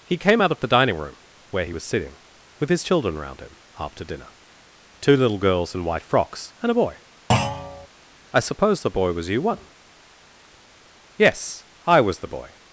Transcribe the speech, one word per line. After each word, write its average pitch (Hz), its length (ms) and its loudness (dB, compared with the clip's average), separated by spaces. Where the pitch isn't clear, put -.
He 180 120 -2
came 208 240 4
out 185 120 4
of - 80 -4
the 127 80 -4
dining 123 280 4
room, 73 200 -10
where 92 160 -2
he 87 80 -8
was 82 140 -8
sitting, 82 320 -4
with 147 100 -4
his 175 140 0
children 110 340 0
round 69 220 -12
him, - 180 -18
after 80 240 -10
dinner, 78 240 -12
two 143 160 6
little 120 220 2
girls 90 360 2
in 90 100 -6
white 82 200 -4
frocks, - 580 -2
and 233 100 0
a 226 40 0
boy. 170 220 -2
I 131 80 4
suppose 196 420 0
the 107 80 -2
boy 92 220 0
was 85 160 -6
you 107 120 -2
one'' 208 260 -4
Yes, - 480 0
I 165 160 6
was 98 180 0
the - 100 -12
boy. 64 260 -12